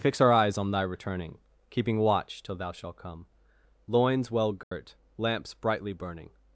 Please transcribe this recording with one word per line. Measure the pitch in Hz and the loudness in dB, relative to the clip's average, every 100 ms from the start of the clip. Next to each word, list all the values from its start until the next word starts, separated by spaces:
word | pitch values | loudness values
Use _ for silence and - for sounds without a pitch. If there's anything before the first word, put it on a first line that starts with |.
Fix | 139 - | 0 4
our | 127 | 6
eyes | 117 107 101 | 6 4 0
on | 98 | -2
Thy | 98 | 0
returning, | 95 90 98 92 80 - _ _ _ | -2 -4 -6 -6 -8 -12 _ _ _
keeping | - 113 110 | -4 0 2
watch | 110 98 - - | 4 2 0 -16
till | - | -12
Thou | 90 90 | -8 -8
shalt | 87 87 - | -8 -14 -12
come, | 90 82 87 _ _ _ _ _ | -14 -14 -18 _ _ _ _ _
Loins | - 120 127 131 123 | 0 2 4 2 0
well | 113 107 | 0 0
girt, | 98 - 85 65 - _ | -2 -10 -12 -12 -20 _
lamps | - 113 113 - | -4 -2 -2 -6
brightly | - 110 107 101 | -4 -2 0 -4
burning. | 90 90 82 82 _ _ | -8 -10 -12 -16 _ _